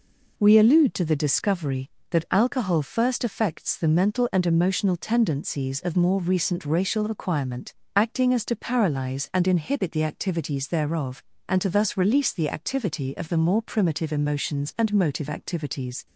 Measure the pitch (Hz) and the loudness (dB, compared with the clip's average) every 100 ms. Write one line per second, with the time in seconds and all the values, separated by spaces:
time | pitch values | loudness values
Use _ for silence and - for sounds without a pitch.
0 | _ _ _ _ 208 214 220 311 277 - | _ _ _ _ 6 8 8 6 4 0
1 | 160 147 147 - - 185 151 131 131 - | 0 0 0 0 -2 -2 -2 -4 -6 -16
2 | _ 170 - 190 240 269 190 165 143 - | _ -2 2 2 2 0 0 0 0 0
3 | 247 247 233 - 202 - - - 160 160 | 0 0 -6 -2 -2 -2 -10 -2 2 2
4 | 202 226 240 185 175 165 180 185 196 180 | 2 0 0 0 2 2 0 0 0 -2
5 | - 240 202 139 - 143 131 135 180 170 | 0 0 2 0 -4 -4 -4 -4 -2 0
6 | 175 196 175 185 - 175 147 165 190 214 | 2 0 0 0 0 -4 0 -2 0 -2
7 | 214 214 - 156 131 123 - - - 196 | -4 -4 -2 -2 -2 -6 -10 -20 -2 0
8 | 226 - 254 247 - 240 - 247 190 135 | 0 0 2 0 -2 -6 -2 0 2 0
9 | 131 135 - 185 175 180 151 277 175 156 | -2 -4 -2 0 2 2 0 -4 -2 0
10 | 156 - 196 165 147 139 - 165 151 160 | -2 -2 -4 -4 -2 -4 -2 -2 0 -2
11 | 131 131 - - - 185 196 202 208 - | -4 -8 -16 -20 -2 -2 2 0 0 0
12 | 190 277 - - 151 - - 269 160 - | 2 2 0 -2 -2 -2 -4 -4 -4 -4
13 | 131 - 165 165 160 208 - 226 180 151 | -6 -6 -2 0 2 0 0 0 0 0
14 | 156 151 147 147 - 143 143 - 220 208 | -2 0 0 -2 -2 -4 -4 -2 0 2
15 | 170 - 143 165 - 165 143 - 127 127 | 2 0 -6 -6 -6 -4 -4 -4 -6 -8
16 | - | -14